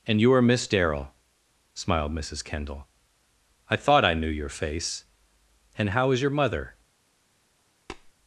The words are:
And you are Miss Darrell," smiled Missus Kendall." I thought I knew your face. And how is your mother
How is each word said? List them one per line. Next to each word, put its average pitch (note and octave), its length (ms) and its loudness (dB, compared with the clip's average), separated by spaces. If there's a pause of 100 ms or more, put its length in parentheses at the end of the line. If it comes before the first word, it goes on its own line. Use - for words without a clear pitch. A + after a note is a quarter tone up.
And G#2+ 120 2
you A#2+ 140 6
are B2+ 80 6
Miss A#2+ 260 4
Darrell," D#2 480 0 (600)
smiled D#2 400 -2
Missus D#2 280 -8
Kendall." C#2+ 460 -10 (800)
I A2 60 2
thought C#3 300 4
I F2 80 4
knew D#2+ 160 -2
your D2 180 -6
face. - 560 -8 (760)
And G#2 120 -2
how B2+ 220 0
is B2 100 0
your C#3 100 -2
mother A#2+ 460 -4 (1500)